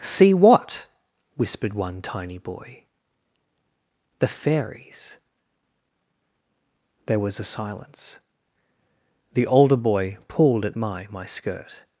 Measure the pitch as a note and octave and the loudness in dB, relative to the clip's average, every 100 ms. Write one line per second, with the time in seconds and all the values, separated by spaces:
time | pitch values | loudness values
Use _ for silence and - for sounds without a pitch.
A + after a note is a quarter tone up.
0 | - - G3 F#3+ G#3 B3 - - - _ | -2 6 6 8 8 6 2 -16 -16 _
1 | _ _ _ - A2+ - G#2+ G2+ F#2 F#2 | _ _ _ -4 -2 -2 -4 -4 -6 -6
2 | - G2+ F2+ F2+ F#2 F#2 - - _ _ | -8 -8 -8 -10 -12 -12 -16 -20 _ _
3 | _ _ _ _ _ _ _ _ _ _ | _ _ _ _ _ _ _ _ _ _
4 | _ _ B2+ - C#3+ D#3 A2+ - - - | _ _ -4 -2 -2 -2 -4 -12 -20 -18
5 | - - _ _ _ _ _ _ _ _ | -18 -20 _ _ _ _ _ _ _ _
6 | _ _ _ _ _ _ _ _ _ _ | _ _ _ _ _ _ _ _ _ _
7 | - G#2+ G2+ G2+ G#2 - G#2 G2+ - - | -2 -2 -2 -4 -4 -4 -8 -10 -16 -20
8 | - - _ _ _ _ _ _ _ _ | -18 -20 _ _ _ _ _ _ _ _
9 | _ _ _ B2+ A#2 C3 C#3 C3 A#2 G2+ | _ _ _ -2 2 4 6 4 2 0
10 | F#2+ F#2+ - - D3+ A2+ G2+ A2+ A2 F2+ | -4 -8 -8 2 2 2 -2 -6 -6 -8
11 | F2+ G2+ F#2 - G2+ F2+ - - _ _ | -12 -12 -6 -4 -4 -10 -14 -20 _ _